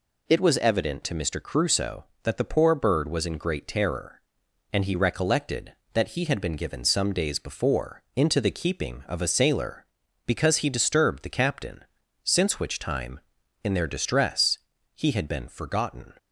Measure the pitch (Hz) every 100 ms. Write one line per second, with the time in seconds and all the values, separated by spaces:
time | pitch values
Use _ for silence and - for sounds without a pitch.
0 | _ _ _ 160 185 131 113 101 76 69
1 | - 82 73 78 - 147 175 - 60 52
2 | - _ - - 117 - 160 151 107 82
3 | 73 82 82 80 85 76 - 107 98 64
4 | - - _ _ _ _ _ 101 98 87
5 | 92 - 92 135 - 62 50 _ _ 113
6 | 110 - 165 123 90 78 82 65 60 101
7 | 101 92 78 69 - - 135 107 - -
8 | _ - 156 143 104 - 175 185 65 62
9 | - 85 87 - 143 113 57 - _ _
10 | _ _ - - 156 - 147 127 - 156
11 | 139 71 - - 135 - - - - _
12 | _ _ - - 202 - 78 - - 67
13 | 62 65 _ _ _ _ 104 95 82 65
14 | - 131 113 - - - _ _ _ -
15 | 160 110 76 76 57 - 76 101 117 60
16 | 55 - _